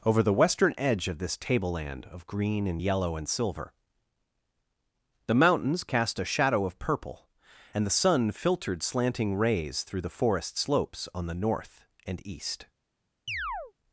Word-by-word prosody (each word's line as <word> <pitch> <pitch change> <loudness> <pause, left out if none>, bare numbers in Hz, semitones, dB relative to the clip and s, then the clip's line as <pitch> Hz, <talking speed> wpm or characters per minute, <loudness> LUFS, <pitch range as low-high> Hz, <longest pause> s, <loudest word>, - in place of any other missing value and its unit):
Over 110 0 +5
the 105 -2 +4
western 175 - +5
edge 120 -10 +1
of 90 -5 -5
this 90 - -3
tableland 85 - -2
of 90 0 -16
green 105 0 -2
and 85 -3 -3
yellow 90 -3 0
and 75 -2 -8
silver - - -2 1.5
the 110 - +2
mountains 170 +2 +5
cast 115 -6 0
a 95 - -1
shadow 100 +3 +3
of 90 0 -6
purple - - -4 0.5
and 105 0 0
the 100 - +3
sun 145 - +4
filtered 105 - -2
slanting 120 -3 0
rays 100 - 0
through - - -6
the - - -9
forest - - 0
slopes - - 0
on 90 -1 -5
the 85 - -5
north 110 +5 -4 0.2
and - - -8
east. - - -6
105 Hz, 150 wpm, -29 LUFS, 90-120 Hz, 1.5 s, Over